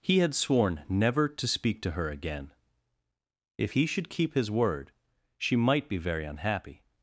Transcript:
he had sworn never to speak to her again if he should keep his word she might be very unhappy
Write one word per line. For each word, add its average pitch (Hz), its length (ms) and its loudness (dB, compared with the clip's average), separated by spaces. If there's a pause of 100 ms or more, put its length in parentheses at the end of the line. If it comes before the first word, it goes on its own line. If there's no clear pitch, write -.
he 185 180 4
had 170 140 2
sworn 101 560 2
never 120 400 2
to - 180 -6
speak - 360 -2
to 90 80 -2
her 80 180 -4
again 73 440 -8 (1040)
if 107 160 -2
he 143 140 2
should 165 240 -4
keep 160 260 -2
his 113 160 0
word 98 420 -2 (440)
she - 200 0
might 131 320 2
be 98 80 -4
very 80 280 -4
unhappy 82 580 -6 (200)